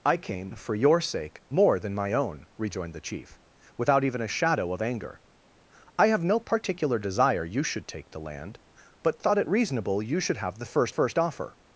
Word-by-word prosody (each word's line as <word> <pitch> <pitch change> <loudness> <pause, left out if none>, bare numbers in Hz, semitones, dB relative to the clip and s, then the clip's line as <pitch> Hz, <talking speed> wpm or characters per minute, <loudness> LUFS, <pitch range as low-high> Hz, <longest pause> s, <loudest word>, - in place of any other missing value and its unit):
"I - - +4
came 95 0 -8
for 115 - -6
your 145 +10 +5
sake 170 - -5
more - - +6
than 100 - -6
my 100 0 -2
own," 105 - -2
rejoined 95 -6 -6
the 80 - -13
chief, - - -9 0.4
without 135 +3 +4
even 130 -2 0
a 115 - -3
shadow 160 - +1
of 90 - -6
anger. 115 0 -5 0.7
"I - - +7
have 215 -5 +2
no 205 +6 +3
particular 190 - -1
desire 105 +1 +2
you 105 +12 -2
should 150 - -3
take - - -11
the - - -12
land, 75 -2 -11 0.5
but - - 0
thought 205 - +3
it 205 - +2
reasonable 130 - +1
you 135 +12 -1
should 185 - 0
have 90 -1 -5
the 120 - -8
first 120 - 0
first 125 +7 0
offer." 165 -3 -2
120 Hz, 200 wpm, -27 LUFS, 100-165 Hz, 0.7 s, I